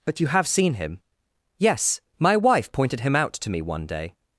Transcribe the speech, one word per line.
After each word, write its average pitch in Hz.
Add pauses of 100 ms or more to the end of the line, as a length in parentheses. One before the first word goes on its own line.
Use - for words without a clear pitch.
"But -
you 165
have 170
seen 185
him?" 87 (580)
"Yes, 185 (180)
my 180
wife 214
pointed 131
him 139
out 147
to -
me 87
one 80
day." 80 (240)